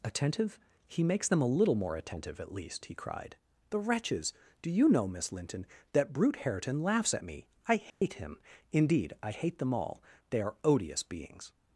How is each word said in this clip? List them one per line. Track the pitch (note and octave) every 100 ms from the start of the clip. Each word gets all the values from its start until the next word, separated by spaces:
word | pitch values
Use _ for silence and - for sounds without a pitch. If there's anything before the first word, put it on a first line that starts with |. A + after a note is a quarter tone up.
"Attentive? | G#2+ - C#3+ - A3 - _ _ _
He | -
makes | E3 G#2+ -
them | E3
a | B2 C#3
little | G#3
more | A2 F#2 D#2+
attentive | - E2+ D2 -
at | E2+
least," | G2 D#2+ -
he | -
cried. | E2 - - - - _ _ _
"The | G#3+
wretches! | G#3 A#3 - F#2+ D2+ - - _
Do | E3
you | F3 D4+
know, | D#3 F#2+
Miss | F2+ -
Linton, | F#2 E2 F#2+ F2+ - _
that | D3 C#3+
brute | C3+ B3 -
Hareton | - G2 C3 C#3+
laughs | F3 A3+ G#3+
at | -
me! | F2 D2 - _ -
I | A3+
hate | - _ F#3+
him! | - - - - - _
indeed, | D#3 D3+ D#3+ D#2 -
I | G#2+
hate | - E3+ -
them | C3
all: | B2 D#2+ - - - _
they | A#2
are | G2+ -
odious | D#3 C#3 D#2+ C#2
beings." | - E2+ - - - _ _